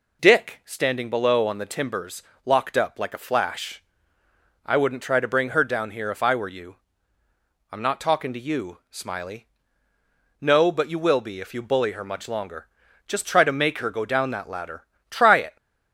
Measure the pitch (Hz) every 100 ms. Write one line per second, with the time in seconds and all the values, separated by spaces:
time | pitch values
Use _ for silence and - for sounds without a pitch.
0 | _ _ 180 226 - - - - 135 127
1 | 120 117 120 120 107 101 101 - 135 107
2 | 87 - _ _ - 131 - 127 104 -
3 | 101 - - 123 90 - - - _ _
4 | _ _ _ _ _ _ - 135 139 127
5 | - 127 123 131 127 156 131 120 110 110
6 | 107 98 120 127 95 92 87 - _ _
7 | _ _ _ _ _ _ _ 104 123 135
8 | 160 156 131 120 135 151 90 87 _ -
9 | 104 90 90 110 _ _ _ _ _ _
10 | _ _ _ _ 143 147 175 160 147 165
11 | 165 135 110 95 95 120 117 135 113 101
12 | 98 98 - 113 95 82 - _ _ _
13 | - 202 - 185 151 139 151 151 120 113
14 | 107 131 131 113 92 90 85 82 _ _
15 | _ - 226 180 78 _ _ _ _